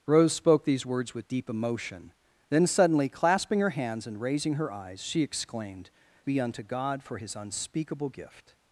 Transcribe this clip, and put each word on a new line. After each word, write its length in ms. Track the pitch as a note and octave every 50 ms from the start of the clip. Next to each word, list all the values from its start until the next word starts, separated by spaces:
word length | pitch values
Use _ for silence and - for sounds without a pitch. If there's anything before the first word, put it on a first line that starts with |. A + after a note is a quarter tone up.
| _
Rose 260 | - D3 D#3+ E3 D#3+ -
spoke 320 | - _ E3 D#3+ D3 -
these 200 | D#3 C#3 B2+ -
words 280 | B2+ B2+ B2 B2 A2+ -
with 140 | A#2+ A2
deep 220 | _ C3 B2+ B2 -
emotion, 640 | A#2 A2 A#2 A#2+ A#2+ G#2+ - - G2+ F2 E2+ E2+ _ _ _ _ _ _ _ _
then 180 | C#3+ D#3 F3
suddenly 400 | E3+ - - F#3 E3+ D#3+ D3 C#3
clasping 520 | C3 - - - E3 F#3 F#3+ - - A3 G3+
her 100 | G3 G3
hands 360 | C#3 D3 C3 A2+ A2+ A2+ G#2+
and 140 | A#2 G#2+ G#2
raising 360 | A#2+ B2+ C#3+ D3 - D#3+ D3
her 160 | D3 D#3+ F#3
eyes, 300 | G3+ - F#2+ F#2 F#2+ F#2+
she 200 | - - - E3+
exclaimed, 680 | D3 B2+ - - - - - A2+ G#2+ G2 F#2+ F#2 E2 - _ _ _ _ _ _
"'Be 200 | _ C#3 C#3 C3+
unto 220 | B2 A#2+ A2 -
God 400 | A2 G2+ B2+ B2+ C3 C#3 C#3 C3+
for 160 | - - B2+
His 200 | F#2+ A2 G2+ -
unspeakable 720 | G#2+ G#2 G#2 - - - - _ D#3+ D#3 - E3 C#3 D3 C#3
gift!'" 460 | - - D#2+ - - - _ _ _ _ _ _